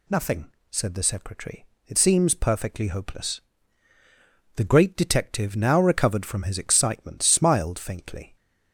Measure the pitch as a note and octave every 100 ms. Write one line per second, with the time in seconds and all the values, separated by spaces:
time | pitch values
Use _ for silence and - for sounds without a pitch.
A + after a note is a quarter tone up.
0 | _ G3+ - F2+ D2 _ _ - G#2 F2+
1 | - F#2+ - - - - - _ _ -
2 | F#3+ F#3 F3 - - G#2+ A#2 - G#2+ E2+
3 | - - - - _ _ _ _ _ _
4 | _ _ _ _ _ - G#2 C#3+ F#3 -
5 | F3 C3 - - G2+ G#2 A2+ D#3+ F#3 E3
6 | B2 G#2 - G#2 F#2+ F#2+ - - A#2+ G#2+
7 | E2+ - - - E3 C3 E2 F2+ - F2+
8 | - F2 - _ _ _ _